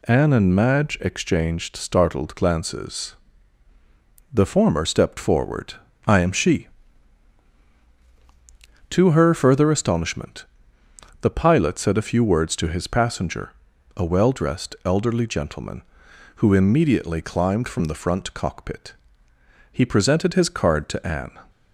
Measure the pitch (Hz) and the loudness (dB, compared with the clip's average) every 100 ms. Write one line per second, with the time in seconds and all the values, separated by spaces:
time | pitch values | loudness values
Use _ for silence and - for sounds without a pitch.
0 | - 120 151 127 95 92 120 139 156 - | 2 2 4 4 4 4 2 0 -2 -4
1 | 92 - - 87 82 82 - - - 95 | -6 -6 -2 0 0 -4 -8 -12 -2 0
2 | 82 65 - - 90 82 85 - - - | 2 -2 -8 -2 0 0 -4 -10 -12 -12
3 | - - _ _ _ _ _ _ _ _ | -12 -16 _ _ _ _ _ _ _ _
4 | _ _ _ 113 98 185 214 78 80 - | _ _ _ 0 2 2 2 0 0 2
5 | 90 - - 80 53 52 - - _ _ | 0 0 -2 -2 -2 -10 -12 -20 _ _
6 | - 98 87 - 185 151 - - _ _ | 2 2 2 0 0 0 -4 -20 _ _
7 | _ _ _ _ _ _ _ _ _ _ | _ _ _ _ _ _ _ _ _ _
8 | _ _ _ _ - _ - _ - - | _ _ _ _ -20 _ -20 _ -4 2
9 | 185 156 165 165 127 135 151 151 - 85 | 4 6 4 4 4 4 2 2 0 -2
10 | 82 - - - - _ _ _ _ - | -2 -8 -12 -16 -20 _ _ _ _ -20
11 | - - 113 - 165 156 78 - - 101 | -20 -4 -4 0 2 4 2 -2 -2 -2
12 | - 117 113 82 82 - 80 85 - 120 | -2 -2 2 2 0 -4 -4 -4 -4 -2
13 | 117 - 87 55 50 _ _ _ _ - | -2 -2 -6 -6 -12 _ _ _ _ -6
14 | 85 90 117 135 73 73 - - 90 95 | -2 2 2 0 -6 -6 -12 -8 -2 -2
15 | 117 117 117 - 76 - 52 52 _ _ | 0 -2 -4 -4 -6 -10 -12 -14 _ _
16 | - - - - 107 95 95 131 160 101 | -20 -20 -20 0 4 6 4 4 2 2
17 | - 82 - 90 90 104 123 - 80 78 | 0 -8 -4 -2 0 0 -4 -6 -6 -4
18 | 90 92 - - 71 - - - - - | -4 -4 -6 -6 -8 -6 -12 -12 -16 -20
19 | _ _ _ _ _ _ _ - 127 107 | _ _ _ _ _ _ _ -4 0 2
20 | 101 160 180 180 170 - 90 78 73 - | 2 2 0 0 -2 0 0 0 -4 -8
21 | - 76 64 - - _ _ | -6 -8 -8 -16 -20 _ _